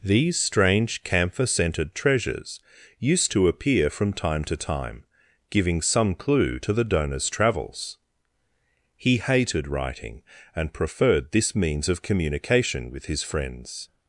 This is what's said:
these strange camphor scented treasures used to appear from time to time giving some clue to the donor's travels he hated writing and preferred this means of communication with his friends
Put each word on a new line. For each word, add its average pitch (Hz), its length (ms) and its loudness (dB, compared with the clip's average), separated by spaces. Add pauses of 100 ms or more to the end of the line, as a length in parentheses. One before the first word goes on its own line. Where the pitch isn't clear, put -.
these 123 360 2
strange 101 640 2
camphor 90 420 0
scented 82 480 -2
treasures - 640 -2 (400)
used 175 320 0
to 95 160 6
appear 85 420 2
from 101 240 -2
time 78 320 -2
to 80 120 -4
time 62 460 -8 (480)
giving 87 300 2
some 104 340 2
clue 95 420 0
to - 140 -4
the 117 140 0
donor's 73 420 -2
travels - 680 -2 (1000)
he 127 220 2
hated 113 500 0
writing 65 540 -6 (340)
and 80 160 -2
preferred 82 600 2
this - 220 2
means 78 340 0
of 90 140 -2
communication 76 880 0
with 65 140 -12
his 73 180 -4
friends 65 680 -8 (180)